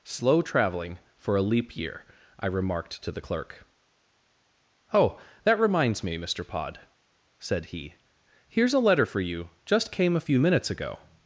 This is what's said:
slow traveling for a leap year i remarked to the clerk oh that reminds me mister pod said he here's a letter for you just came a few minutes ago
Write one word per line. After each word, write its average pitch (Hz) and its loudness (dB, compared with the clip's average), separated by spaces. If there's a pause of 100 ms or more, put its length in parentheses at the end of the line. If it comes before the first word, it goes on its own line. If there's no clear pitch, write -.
slow 139 2
traveling 90 -2 (160)
for - 0
a 98 4
leap 117 0
year - -10 (320)
i - -4
remarked 92 -4
to 87 -6
the 78 -10
clerk - -8 (1300)
oh 165 4 (240)
that 208 2
reminds 165 2
me 82 -2
mister 85 -6
pod 76 -6 (640)
said 85 -4
he 73 -12 (520)
here's 247 2
a 247 2
letter 160 6
for 101 -2
you 85 -6 (160)
just 220 0
came 175 0
a 160 -2
few 131 2
minutes 160 2
ago 71 -6 (260)